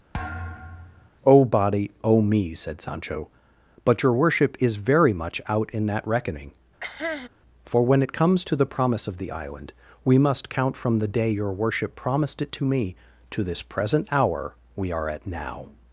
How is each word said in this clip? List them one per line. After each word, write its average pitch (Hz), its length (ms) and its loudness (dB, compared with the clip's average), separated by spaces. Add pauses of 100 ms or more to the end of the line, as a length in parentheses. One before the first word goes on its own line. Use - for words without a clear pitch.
(1300)
"O 139 160 10
body 101 480 0 (140)
o' 113 160 6
me!" 104 340 2
said 80 260 -6
Sancho, 78 460 -8 (560)
"but 120 200 2
your 131 100 4
worship 147 480 2
is 117 160 2
very 131 360 4
much 82 360 -6
out 107 260 0
in 107 120 -2
that 104 200 -4
reckoning; 82 460 -4 (1120)
for 120 180 2
when 135 200 4
it 131 120 0
comes 180 320 2
to - 140 -2
the 139 80 2
promise 123 420 0
of 95 120 -8
the 92 120 -8
island 73 440 -10 (280)
we 131 160 6
must 139 300 2
count 131 300 -2
from 117 220 0
the 107 80 0
day 113 220 0
your 101 220 -2
worship 107 420 -2
promised 139 460 -2
it 143 120 -6
to - 120 -6
me 131 320 -2 (340)
to 110 140 -2
this 87 180 -4
present - 480 -2
hour 87 460 -2 (200)
we 95 160 -4
are 78 180 -4
at 76 160 -8
now." 82 420 -8 (240)